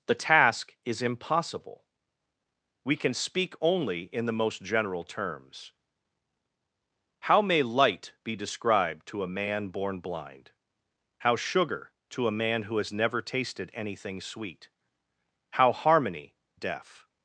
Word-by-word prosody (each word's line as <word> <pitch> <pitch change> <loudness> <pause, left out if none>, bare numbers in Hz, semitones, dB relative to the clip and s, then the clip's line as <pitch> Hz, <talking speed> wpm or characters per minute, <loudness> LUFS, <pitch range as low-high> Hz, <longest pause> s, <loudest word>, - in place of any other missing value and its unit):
The - - +3
task - - +5
is 120 0 -4
impossible. 155 +8 -3 1.0
We 145 - +2
can 145 - -1
speak 185 +8 -1
only 160 - +1
in 115 - -3
the 115 - -1
most 110 -2 -2
general 95 -3 -1
terms. 65 -5 -9 1.5
How - - +6
may 180 -7 +4
Light 135 +1 +2
be 115 -1 -5
described 80 -5 0
to 105 -2 -6
a - - -4
man 100 +2 -3
born 95 0 -5
blind 75 -7 -10 0.7
how 120 0 +4
sugar, 180 +7 -1 0.2
to 125 -3 -1
a 105 -1 -1
man 115 0 0
who 110 +2 -4
has 105 0 -2
never 115 +3 +1
tasted 130 0 -4
anything 100 -4 -8
sweet 100 -2 -10 0.8
how 125 -2 +6
harmony, 120 - +2 0.2
deaf? - - -9
110 Hz, 130 wpm, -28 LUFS, 95-125 Hz, 1.5 s, How